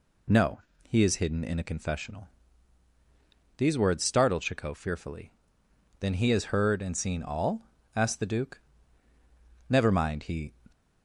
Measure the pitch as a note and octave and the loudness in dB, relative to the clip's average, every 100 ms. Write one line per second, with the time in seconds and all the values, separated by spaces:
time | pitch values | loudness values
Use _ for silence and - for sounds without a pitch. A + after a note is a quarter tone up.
0 | _ _ - G#2+ D#2+ A1 _ _ - A2+ | _ _ 4 4 4 -2 _ _ -2 2
1 | G2 - E2+ E2 - E2+ - D#2+ - D2+ | 4 2 -2 -2 -4 -4 -4 -6 -4 -6
2 | - G2+ A2+ _ _ _ _ _ _ _ | -6 -14 -18 _ _ _ _ _ _ _
3 | _ _ _ _ _ - C#3+ D3 G2 E2+ | _ _ _ _ _ -2 0 4 2 2
4 | - B2 C3 F2 - - D2+ D2 F#2+ E2+ | 0 2 2 2 -4 -8 -10 -8 -6 -6
5 | D2 E2 F2+ _ _ _ _ _ _ _ | -8 -14 -16 _ _ _ _ _ _ _
6 | G2 F2+ A#2+ A2 - G2+ G#2 G2+ F#2+ E2+ | -4 0 2 2 0 0 2 0 -4 -4
7 | G2 F2 - D2+ A2 A3+ _ _ _ A2 | -4 -4 -4 -2 -2 -4 _ _ _ -2
8 | A2+ - G2+ A2 C3+ - _ _ _ _ | -2 -2 -4 -4 -4 -10 _ _ _ _
9 | _ _ _ _ - - - C3 A2+ F#2+ | _ _ _ _ -20 -20 0 4 4 4
10 | D#2 D2+ - E2 D2 _ - _ _ _ | 2 -4 -6 -6 -6 _ -20 _ _ _